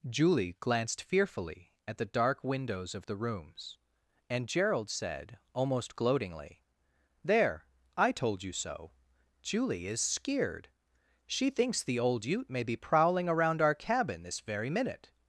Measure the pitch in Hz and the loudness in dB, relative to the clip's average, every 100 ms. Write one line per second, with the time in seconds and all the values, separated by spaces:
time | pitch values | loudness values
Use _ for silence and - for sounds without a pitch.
0 | 135 113 165 151 90 - 123 117 117 - | -6 2 4 4 0 -2 0 0 0 -6
1 | - 185 196 - 82 78 - _ - 113 | 0 0 2 -2 -8 -10 -16 _ -12 -6
2 | 110 127 120 139 131 135 127 95 92 101 | -2 2 2 2 -2 -2 -2 -4 -6 -8
3 | - 101 117 104 73 - - - _ _ | -8 -4 -4 -4 -8 -14 -16 -16 _ _
4 | _ _ _ 123 117 170 202 156 104 - | _ _ _ -4 0 0 2 0 -2 -6
5 | 95 71 90 113 _ 127 135 127 - - | -4 -6 -8 -18 _ -2 2 0 -2 0
6 | 117 139 98 80 73 - _ _ _ _ | 2 2 0 -8 -12 -16 _ _ _ _
7 | _ _ 147 226 156 78 _ _ _ - | _ _ 2 4 4 0 _ _ _ 2
8 | 226 254 117 101 92 - 82 73 82 _ | 2 2 -2 -2 -6 -8 -8 -10 -12 _
9 | _ _ _ _ - 208 254 92 90 117 | _ _ _ _ -2 0 0 -2 -4 -4
10 | - - - 277 123 80 - _ _ _ | -2 -4 -2 0 0 -4 -14 _ _ _
11 | _ _ - - 269 262 247 - - 120 | _ _ -8 0 0 2 2 0 -2 2
12 | 123 123 110 214 262 127 117 117 - 160 | 2 2 0 -4 -2 -4 -2 -4 2 6
13 | 165 180 175 165 160 160 156 151 - 247 | 6 4 0 2 2 4 2 2 0 0
14 | 180 87 87 - - 104 117 185 254 - | 0 -4 -8 -10 -4 -4 -2 -2 -4 -6
15 | - _ | -16 _